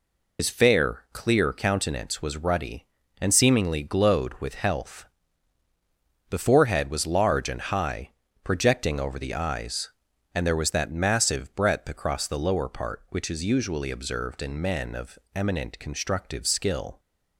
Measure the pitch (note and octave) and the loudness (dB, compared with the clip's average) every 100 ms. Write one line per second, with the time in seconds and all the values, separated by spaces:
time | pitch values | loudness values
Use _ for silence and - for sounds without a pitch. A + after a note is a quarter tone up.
0 | _ _ _ - - - A#2+ G2 C2+ A1+ | _ _ _ -6 -6 4 6 6 4 -2
1 | _ - - A2+ D2+ - G#2 G2 - C2 | _ -4 2 4 4 2 0 0 -2 -4
2 | G#1 - D#2 D2 E2+ F2 A#1 - _ _ | -6 -6 -6 -4 0 0 -2 -12 _ _
3 | _ _ G2+ - B2+ B2 F2+ D#2 D2 F#2+ | _ _ 2 6 6 6 2 -2 -2 4
4 | G#2 E2+ C2 - C2+ - G#2 D2 - - | 4 4 0 -6 -10 -4 -2 -2 -6 -18
5 | - _ _ _ _ _ _ _ _ _ | -20 _ _ _ _ _ _ _ _ _
6 | _ _ _ F#2+ - C#3 C#3 E2+ C2+ D2+ | _ _ _ -4 4 6 6 2 0 -4
7 | D#2+ F#2 G#2 C#2+ C2 B1 - G2 D#2 A1+ | 0 2 4 2 -2 -8 -4 -2 -2 -6
8 | - _ _ _ - F#2 A#2 B2+ E2 C#2+ | -12 _ _ _ -4 2 2 2 0 -2
9 | C#2 C2+ C2+ B1+ E2 B1 A1+ - - _ | -4 -6 -6 -4 -4 -4 -6 -8 -10 _
10 | _ _ _ F2 F2 D#2+ D#2 E2 B1+ E2 | _ _ _ 0 2 2 2 0 -2 0
11 | F#2+ A2+ - C#2 C2 - G2+ D2+ - - | 2 2 0 -2 -6 0 0 0 -4 -6
12 | - C#2 - D2 E2 F#2 C2+ - A#1 - | -4 -2 -4 -2 0 0 -2 -6 -8 -8
13 | _ F2+ - D#2+ F2+ C3 G#2 D2+ C#2 B1 | _ -6 -4 -4 0 0 0 -4 -4 -6
14 | C2 B1 B1 - C#2 D2 F#2 E2 A#1+ A#1+ | -6 -4 -6 -6 -8 -4 -2 -2 -4 -8
15 | A#1+ - _ F#2+ G2+ F2 A#1 - D2+ C#2+ | -10 -16 _ -4 -2 -2 -6 -10 -10 -8
16 | - F#2+ _ B1+ - - G2 C#2+ - - | -2 -4 _ -6 -2 -2 -2 -2 -6 -14
17 | _ _ _ | _ _ _